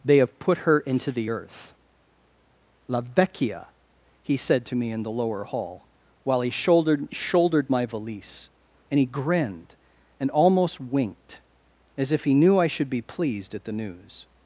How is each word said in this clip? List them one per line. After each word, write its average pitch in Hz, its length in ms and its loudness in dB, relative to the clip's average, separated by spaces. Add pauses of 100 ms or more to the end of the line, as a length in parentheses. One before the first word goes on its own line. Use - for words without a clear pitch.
"They 143 140 6
have 127 220 4
put 180 200 0
her 151 200 4
into 131 320 -2
the 117 180 -4
earth, - 440 -10 (1120)
la 123 140 -2
vecchia," 123 680 0 (540)
he 139 160 -2
said 127 280 0
to 123 100 -6
me 117 160 -2
in 110 120 -4
the 110 80 -6
lower 113 320 -4
hall, 95 440 -8 (360)
while 127 180 0
he 123 80 -2
shouldered 156 640 4
shouldered 160 580 2
my 123 160 2
valise; 107 640 -10 (420)
and 143 80 2
he 135 60 4
grinned 127 680 -4 (440)
and 135 120 -4
almost 180 480 4
winked, 127 600 -4 (560)
as 135 140 -2
if 151 140 -2
he 139 100 4
knew 185 240 6
I 170 80 2
should 147 220 -4
be 127 120 -4
pleased 110 540 -6
at 101 100 -10
the 110 80 -8
news. 98 540 -10 (180)